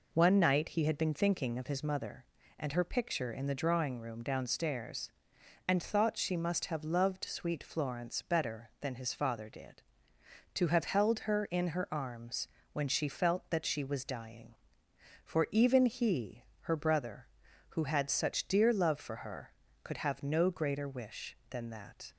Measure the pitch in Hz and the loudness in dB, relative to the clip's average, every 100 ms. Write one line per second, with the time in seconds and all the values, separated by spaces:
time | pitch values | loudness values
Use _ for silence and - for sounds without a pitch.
0 | _ 165 175 196 160 139 156 - 151 151 | _ 4 6 8 6 4 2 0 2 2
1 | 160 147 202 190 123 120 127 139 151 143 | 0 2 2 2 0 -2 -4 -4 -2 -2
2 | 107 131 - _ - - 147 156 175 - | -4 -10 -20 _ -20 -8 -2 0 0 -2
3 | - - 123 117 139 139 165 170 147 123 | -2 -4 -4 -2 -2 0 0 2 0 -4
4 | 113 113 117 131 127 - 160 127 113 - | -6 -6 -2 -2 -2 -2 -2 -2 -6 -8
5 | - _ _ _ - - - 180 - 208 | -10 _ _ _ -20 -8 0 0 2 2
6 | 226 - - 175 170 175 - 156 156 175 | 2 0 -2 0 0 -2 -2 -4 0 2
7 | 190 185 - - 170 170 - - 135 120 | 2 0 -8 -4 -4 -4 -4 -2 -2 -4
8 | 120 - - 170 135 110 117 _ 139 127 | -6 -8 0 0 0 -6 -14 _ -6 -4
9 | 127 - 139 117 110 - 73 - _ _ | -6 0 0 0 -6 -12 -16 -20 _ _
10 | _ _ - - _ - 170 170 - 202 | _ _ -20 -20 _ -2 2 2 4 2
11 | 208 226 - 208 208 180 180 165 175 156 | 4 2 0 0 0 0 0 -2 -2 -4
12 | 131 117 117 - - _ _ 147 147 - | -4 -8 -8 -8 -8 _ _ -4 0 0
13 | 147 - 175 170 _ 160 - - 135 139 | -2 2 2 2 _ -2 -2 -4 -2 -4
14 | - 120 113 113 113 113 _ _ _ _ | -4 -8 -8 -14 -18 -20 _ _ _ _
15 | - - - 160 - 214 240 262 254 - | -20 -20 -2 0 2 4 6 6 4 2
16 | 233 151 107 - - _ - 156 160 156 | 2 2 -2 -10 -20 _ -4 0 2 0
17 | 123 104 - _ - - _ - 143 151 | 0 -12 -18 _ -20 -20 _ -2 0 0
18 | 139 - 165 - - 202 226 214 170 143 | 0 -2 -2 -4 0 4 4 4 2 0
19 | - 113 110 85 - _ _ _ - 147 | -4 -10 -8 -10 -12 _ _ _ -10 -4
20 | 151 135 139 156 185 180 147 139 143 131 | -2 -2 -2 2 2 2 -2 -2 -4 -6
21 | 107 - - - _ 123 117 113 101 - | -10 -10 -14 -16 _ -8 -6 -10 -12 -14
22 | - | -16